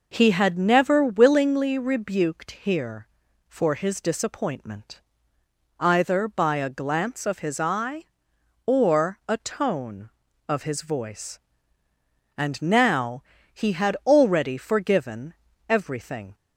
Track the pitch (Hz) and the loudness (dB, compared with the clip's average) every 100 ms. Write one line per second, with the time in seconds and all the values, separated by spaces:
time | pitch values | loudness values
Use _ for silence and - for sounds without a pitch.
0 | _ - 226 180 196 175 190 247 269 294 | _ 2 4 4 0 2 4 4 4 2
1 | 277 190 247 294 277 277 269 269 247 262 | 2 6 6 6 2 0 -2 -2 -2 -2
2 | 202 196 165 165 - - 202 175 120 110 | -2 0 0 -2 -18 -8 -2 -2 -4 -10
3 | - _ _ _ _ - 160 143 196 196 | -16 _ _ _ _ -2 0 0 -4 -2
4 | 170 156 - - 196 131 - 104 - - | -4 -4 -6 -4 -6 -6 -10 -14 -14 -20
5 | _ _ _ _ _ _ _ _ 175 175 | _ _ _ _ _ _ _ _ 2 2
6 | 175 185 214 - 160 147 139 139 139 156 | 2 -2 -2 -2 0 0 -4 -6 -4 -2
7 | 214 - 214 185 151 139 160 202 233 311 | -4 -6 -8 -6 -6 -4 -4 -4 -6 -10
8 | - _ _ _ _ _ - 269 208 151 | -16 _ _ _ _ _ 0 2 4 4
9 | 165 196 - 220 - - 277 156 123 101 | 0 -6 -6 -6 -6 -4 -2 -2 -6 -12
10 | 110 _ _ _ - 147 156 147 156 147 | -16 _ _ _ -6 -4 -4 -8 -6 -6
11 | 110 104 - - _ _ _ _ _ _ | -6 -12 -16 -18 _ _ _ _ _ _
12 | _ _ _ - 143 135 156 226 247 143 | _ _ _ -6 -6 -4 0 2 4 0
13 | 120 127 _ _ _ - 214 165 202 196 | -4 -8 _ _ _ -4 -4 0 -2 -2
14 | - 294 240 175 135 131 - 214 190 190 | 4 6 6 2 -2 -8 -2 -2 2 0
15 | 127 110 143 - _ _ - 220 175 127 | 0 -12 -12 -16 _ _ -2 -2 -2 -10
16 | - 123 98 101 _ | -8 -12 -12 -20 _